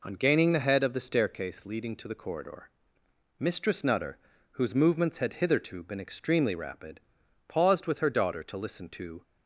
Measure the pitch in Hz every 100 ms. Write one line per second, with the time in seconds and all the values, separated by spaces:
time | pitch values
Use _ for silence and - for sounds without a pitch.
0 | - 95 131 151 165 165 135 135 131 127
1 | - 123 107 - 92 - 95 113 113 110
2 | 104 107 101 82 69 - - _ _ _
3 | _ _ _ _ 147 175 220 - 139 104
4 | 76 69 _ _ _ - 120 117 160 165
5 | 170 - 120 - 175 139 - 90 85 98
6 | 95 - - 165 127 85 76 - 80 -
7 | _ _ _ _ _ 160 180 190 - 151
8 | 151 120 92 85 - 98 104 - 87 -
9 | 87 82 _ _